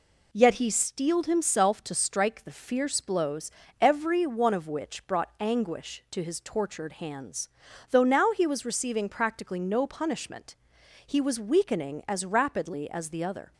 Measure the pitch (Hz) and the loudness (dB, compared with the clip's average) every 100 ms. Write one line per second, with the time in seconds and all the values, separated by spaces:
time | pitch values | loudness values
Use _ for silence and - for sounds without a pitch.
0 | _ _ _ 202 240 233 240 - - - | _ _ _ 6 6 6 -2 0 -2 -2
1 | 277 339 311 339 - 220 190 214 - 175 | 0 0 2 0 2 4 4 2 -6 -2
2 | - 202 208 220 - - - 247 285 - | -2 0 0 -2 -18 -16 -6 -4 -2 -4
3 | - 185 147 151 - - - _ 262 294 | -2 -2 0 -4 -10 -16 -20 _ 4 4
4 | 320 349 330 226 233 190 156 151 104 - | 0 0 0 2 2 0 -2 -6 -6 -14
5 | - 180 - _ 214 240 190 156 - - | -2 -2 -2 _ -2 0 -2 -6 -10 -16
6 | _ - 165 165 - 220 202 - 156 - | _ -8 -6 -8 -6 -4 -4 -6 -12 -10
7 | 165 139 117 - - _ - - - 247 | -10 -10 -10 -10 -12 _ -20 -20 2 4
8 | 254 269 415 415 339 277 240 - 254 220 | 6 6 4 2 0 0 -4 -4 -2 -2
9 | 202 - 226 220 202 180 180 220 277 - | -4 -2 -4 -4 -8 -4 0 0 0 -4
10 | 320 233 - 117 - - _ _ - - | -4 -4 -8 -14 -16 -20 _ _ -20 -20
11 | - 285 277 233 208 339 403 190 139 147 | -4 0 0 -4 2 2 4 -2 -4 -8
12 | - 196 185 220 277 196 160 180 147 175 | -4 -4 0 2 2 -2 -4 -6 -6 -8
13 | 156 160 175 196 - | -8 -4 -4 -6 -12